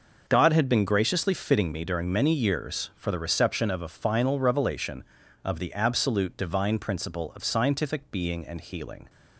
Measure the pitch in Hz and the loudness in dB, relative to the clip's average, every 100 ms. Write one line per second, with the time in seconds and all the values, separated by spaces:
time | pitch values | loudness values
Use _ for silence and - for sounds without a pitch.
0 | _ _ _ 117 156 156 135 117 98 104 | _ _ _ 6 6 6 4 4 4 4
1 | 113 180 - 185 - 113 87 76 82 87 | 2 0 0 -4 2 2 2 -2 -2 -2
2 | 87 98 147 160 107 80 53 - - _ | 0 2 2 2 2 0 -4 -8 -10 _
3 | - 90 80 - 120 - 110 90 85 - | -6 -4 -2 2 2 2 -2 -2 -6 -4
4 | 110 113 127 139 127 131 110 69 - 67 | -2 0 0 2 0 2 -2 -2 -8 -8
5 | - - - _ 95 85 87 101 113 123 | -14 -20 -20 _ -6 -4 -4 0 0 2
6 | 139 107 92 - 90 95 101 107 - 95 | 0 0 0 -2 -2 0 0 -2 -2 -6
7 | 95 85 80 - - 117 131 139 147 147 | -6 -6 -8 -6 -4 0 0 0 -4 -6
8 | - 92 87 85 80 85 - 87 64 50 | -6 -4 -2 -4 -6 -10 -10 -10 -10 -12
9 | - _ _ | -18 _ _